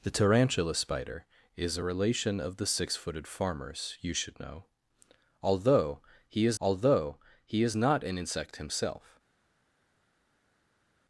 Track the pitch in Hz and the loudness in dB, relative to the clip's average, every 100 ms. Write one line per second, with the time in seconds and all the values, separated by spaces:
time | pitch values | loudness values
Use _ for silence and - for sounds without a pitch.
0 | 104 - 101 117 127 - 82 76 - 73 | -6 2 6 6 4 2 0 -2 -2 -4
1 | - 85 _ _ _ - 85 85 87 90 | -6 -12 _ _ _ -4 -4 -2 -2 0
2 | 104 120 110 101 82 95 104 - 90 - | 0 2 -2 -2 -4 -4 -2 -2 -2 -4
3 | - 78 73 - 95 78 62 - - - | -6 -8 -10 -4 -2 -2 -8 -10 -10 -8
4 | 85 82 - - 67 73 - _ _ _ | -6 -4 -6 -10 -14 -14 -18 _ _ _
5 | _ _ _ _ 98 95 107 135 76 71 | _ _ _ _ 0 2 6 4 4 -6
6 | _ - _ 104 113 110 98 95 127 120 | _ -20 _ 2 2 2 0 2 4 4
7 | 73 - _ _ _ 110 117 107 127 147 | 2 -8 _ _ _ 0 2 2 2 2
8 | 90 92 85 80 76 - 76 - 101 - | -2 -4 -4 -6 -6 -10 -8 -2 -4 -4
9 | - _ _ _ _ _ _ _ _ _ | -16 _ _ _ _ _ _ _ _ _
10 | _ _ _ _ _ _ _ _ _ _ | _ _ _ _ _ _ _ _ _ _